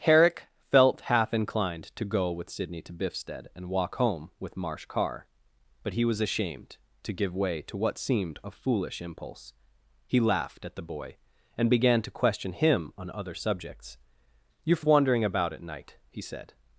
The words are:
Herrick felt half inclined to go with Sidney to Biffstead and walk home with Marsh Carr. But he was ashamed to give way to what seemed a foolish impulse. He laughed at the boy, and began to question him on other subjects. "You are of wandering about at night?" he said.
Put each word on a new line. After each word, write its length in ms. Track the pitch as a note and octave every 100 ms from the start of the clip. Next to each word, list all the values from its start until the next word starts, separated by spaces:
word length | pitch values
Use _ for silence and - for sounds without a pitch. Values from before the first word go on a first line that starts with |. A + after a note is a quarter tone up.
Herrick 440 | - D#3 E3 - - _ _
felt 300 | C3+ C3 -
half 300 | - A#2+ A2+
inclined 640 | A2+ G#2+ A2 F#2+ E2+ -
to 100 | -
go 260 | G2+ G2+ F2+
with 180 | E2+ E2+
Sidney 320 | - E2+ E2+
to 100 | -
Biffstead 520 | E2+ F#2 - - C#2+ B1
and 140 | - F2+
walk 280 | F#2+ F2+ -
home 340 | B2 D#2+ E2 _
with 180 | F#2+ -
Marsh 280 | F2 D2+
Carr. 420 | - A#2 F2+ B1 - _ _ _ _ _
But 100 | G#2+
he 120 | F#2+
was 140 | A#2 G#2+
ashamed 580 | G#2+ - F#2 C2+ - - _ _
to 100 | -
give 220 | F#2 G2
way 260 | F2+ G2 E2
to 160 | - G2+
what 220 | G#2+ -
seemed 400 | - A#2 F2+ -
a 60 | G2+
foolish 500 | - C3 A2+ E2 -
impulse. 540 | F2 F2 C#2+ - - _ _ _ _ _ _
He 120 | B2
laughed 460 | A2+ F2+ - -
at 100 | F2
the 60 | -
boy, 360 | E2 D#2 C2+ - _ _ _
and 140 | - A#2
began 320 | A#2+ B2 A#2+
to 80 | -
question 440 | - A#2 A2+ F#2+
him 400 | - D#3 A2+ D#2 -
on 140 | F2+
other 240 | G#2+ F#2
subjects. 640 | - A2 F#2 E2+ - - - _ _ _ _ _ _
"You 100 | D#3
are 100 | E3+
of 80 |
wandering 400 | D3+ D3 C3+ A#2+
about 280 | G#2+ F#2+ E2+
at 80 | D#2
night?" 360 | E2+ D2 - - _
he 120 | -
said. 320 | - C2 - _ _